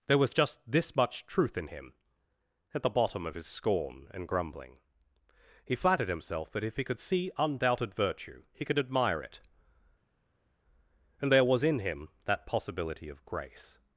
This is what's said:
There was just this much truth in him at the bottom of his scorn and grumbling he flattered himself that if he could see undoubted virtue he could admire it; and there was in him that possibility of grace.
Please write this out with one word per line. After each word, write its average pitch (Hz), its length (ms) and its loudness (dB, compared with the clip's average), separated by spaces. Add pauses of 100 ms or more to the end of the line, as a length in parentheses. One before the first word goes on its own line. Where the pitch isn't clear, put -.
There 139 100 6
was 139 160 4
just - 260 2 (100)
this 147 260 0
much - 300 2
truth - 320 0
in 80 100 -6
him 67 260 -14 (800)
at 147 100 -4
the 127 60 2
bottom 104 360 0
of 80 100 -6
his 85 120 -8
scorn 71 640 -2
and 90 160 -8
grumbling 73 520 -4 (840)
he 127 120 -2
flattered 165 340 2
himself 82 420 -6
that 104 120 -4
if 110 120 -6
he 135 80 -4
could 127 160 -4
see 185 380 -2
undoubted 127 560 0
virtue 82 480 -4 (100)
he - 140 -8
could 139 140 0
admire 127 420 0
it; - 180 -16 (1800)
and 139 100 2
there 135 140 8
was 127 180 4
in 151 160 2
him 92 300 -6 (160)
that 101 200 -2
possibility 85 600 -4
of 71 160 -14
grace. - 560 -10 (160)